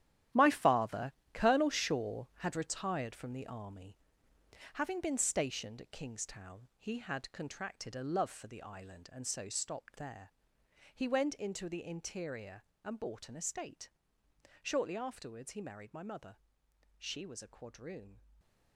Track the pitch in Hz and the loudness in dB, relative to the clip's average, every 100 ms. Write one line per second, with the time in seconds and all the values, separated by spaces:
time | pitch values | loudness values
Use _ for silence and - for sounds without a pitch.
0 | _ _ _ - 196 - 143 120 110 107 | _ _ _ 8 8 10 8 8 4 0
1 | 127 _ _ - 220 269 302 - - 139 | -2 _ _ 6 8 8 6 4 2 2
2 | 110 113 123 - 175 160 156 - 196 175 | 2 -2 -6 -4 -2 0 -2 -2 0 0
3 | 117 - 127 127 - 120 101 98 95 - | 0 -4 -6 -6 -6 -6 -6 -10 -12 -16
4 | _ _ _ _ _ - - - 302 370 | _ _ _ _ _ -20 -10 -2 0 2
5 | 339 262 - - 135 - 107 117 - - | 2 4 4 4 2 0 -6 -10 -12 -8
6 | 135 110 - 110 92 95 123 _ - 240 | -8 -6 -8 -8 -12 -14 -16 _ -6 -6
7 | 220 135 - - 151 - 190 - 123 127 | -4 -4 -4 -8 -8 -4 -6 -6 -8 -4
8 | 135 180 156 - 107 120 101 95 95 92 | 0 2 2 -2 -12 -10 -10 -10 -12 -14
9 | 87 127 123 - 98 - - 147 - - | -14 -8 -4 -4 -2 -4 -2 -6 -10 -10
10 | 143 104 95 _ _ _ _ _ - - | -10 -8 -16 _ _ _ _ _ -20 -2
11 | 254 262 285 - 202 190 180 170 - 170 | 2 4 4 0 -4 -4 -4 -4 -4 -6
12 | - 196 165 123 101 98 _ _ 196 220 | -6 -6 -4 -4 -8 -12 _ _ -10 -4
13 | 254 110 - 156 160 - 320 - - _ | -4 -6 -10 -6 -4 -4 -8 -10 -18 _
14 | _ _ _ _ - - - 285 175 196 | _ _ _ _ -20 -10 2 2 2 -2
15 | 254 - 127 113 131 - 143 104 107 160 | -4 -6 -10 -8 -8 -6 -6 -8 -10 -8
16 | 202 208 98 98 _ _ _ _ _ _ | -8 -8 -12 -18 _ _ _ _ _ _
17 | - 143 185 117 - - 120 113 135 175 | -6 -6 -6 -10 -12 -14 -14 -10 -10 -10
18 | 98 98 - - _ _ _ | -12 -18 -20 -20 _ _ _